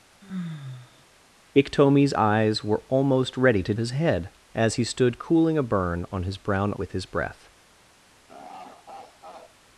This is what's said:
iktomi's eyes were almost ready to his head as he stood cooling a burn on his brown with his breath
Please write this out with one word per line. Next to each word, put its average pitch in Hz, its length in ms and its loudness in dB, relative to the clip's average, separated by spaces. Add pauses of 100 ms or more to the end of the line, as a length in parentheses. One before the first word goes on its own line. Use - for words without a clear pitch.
(1500)
iktomi's 139 600 4
eyes 107 520 2
were 107 260 -2
almost 131 460 0
ready 123 280 4
to 110 140 -2
his 117 120 -4
head 127 400 -2 (240)
as 113 200 0
he 120 100 0
stood 123 340 0
cooling 165 380 2
a 147 60 0
burn 90 500 -2
on 92 120 -4
his 95 120 -6
brown 101 400 -2
with 95 160 -8
his 95 140 -6
breath - 440 -8 (2250)